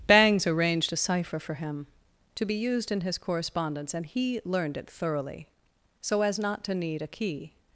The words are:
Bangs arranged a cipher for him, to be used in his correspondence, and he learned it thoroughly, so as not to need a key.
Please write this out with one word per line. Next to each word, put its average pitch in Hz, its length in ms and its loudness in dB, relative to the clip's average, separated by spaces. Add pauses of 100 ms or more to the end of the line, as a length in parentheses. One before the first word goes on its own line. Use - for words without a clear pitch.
Bangs 208 380 8
arranged 165 460 2
a 165 60 -4
cipher 175 420 0
for 156 160 -6
him, 147 320 -8 (480)
to 220 100 -2
be 208 100 -2
used 233 360 -2
in 202 100 0
his 180 160 -4
correspondence, 160 760 -4
and 165 120 -4
he 254 400 -4
learned 175 320 -2
it - 120 -12
thoroughly, 151 580 -4 (540)
so 208 200 0
as 208 180 0
not 208 260 -2
to 190 100 -2
need 165 260 -4
a 156 60 -8
key. 156 460 -6 (220)